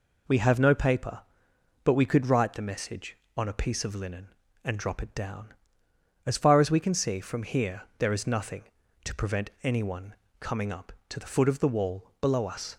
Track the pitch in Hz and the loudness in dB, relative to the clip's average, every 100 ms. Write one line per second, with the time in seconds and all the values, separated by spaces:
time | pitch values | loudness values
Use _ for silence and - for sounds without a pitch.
0 | _ _ - 131 117 123 135 143 139 127 | _ _ 0 4 4 6 6 6 2 0
1 | 104 - _ _ _ _ _ _ - 131 | -4 -12 _ _ _ _ _ _ 2 4
2 | 131 147 127 127 113 - 104 98 - 104 | 4 4 4 2 2 -2 -8 -8 -10 -10
3 | - - _ - 107 - 131 113 110 101 | -12 -18 _ -6 -4 -2 -2 -2 -6 -6
4 | 95 87 95 _ _ _ - 107 95 - | -8 -10 -16 _ _ _ -6 -4 -4 -6
5 | 110 - 95 98 107 - _ _ _ _ | -8 -6 -8 -10 -16 -20 _ _ _ _
6 | _ _ - - 147 147 147 156 190 180 | _ _ -6 2 6 6 6 2 0 -2
7 | - 95 - 120 110 139 101 92 - _ | -2 -4 -6 -8 -2 -2 -2 -6 -16 _
8 | 113 104 - 113 - 95 - _ _ _ | -2 0 -2 -4 -4 -12 -14 _ _ _
9 | - - 107 101 104 _ 135 120 101 90 | -10 -4 -2 -2 -4 _ -2 0 -2 -6
10 | 95 - _ _ - 113 104 87 - - | -12 -20 _ _ -6 -4 -4 -6 -12 -20
11 | _ - - - 131 139 147 113 95 95 | _ -12 -4 2 2 4 0 2 -2 -4
12 | - _ 139 131 101 - - | -14 _ 0 0 -2 -8 -12